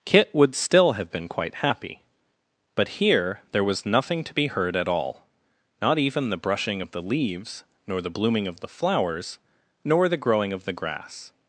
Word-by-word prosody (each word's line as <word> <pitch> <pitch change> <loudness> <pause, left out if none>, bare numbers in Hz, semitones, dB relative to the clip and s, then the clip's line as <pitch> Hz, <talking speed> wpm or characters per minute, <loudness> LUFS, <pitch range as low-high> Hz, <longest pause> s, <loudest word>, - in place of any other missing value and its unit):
Kit 200 +3 +7
would 145 -4 +5
still 175 +2 +6
have 100 -6 -7
been 85 -1 -6
quite - - -5
happy; - - -2 0.7
but - - -1
here - - +3
there 100 - +2
was 100 -2 -1
nothing 135 +10 +1
to - - -12
be 145 0 +2
heard 90 -9 -2
at 90 -1 0
all, 90 -1 -3 0.5
not 155 - +3
even 140 -3 0
the 95 - -2
brushing 100 +3 -2
of 90 - -8
the 85 - -7
leaves, 95 - -4 0.2
nor 95 -1 -4
the 90 - -6
blooming 105 +2 0
of 85 -1 -9
the - - -10
flowers, - - -2 0.5
nor 165 +5 +4
the 175 -1 0
growing 105 -7 +1
of 95 0 -9
the 95 - -3
grass. - - -8
105 Hz, 190 wpm, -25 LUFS, 95-145 Hz, 0.7 s, Kit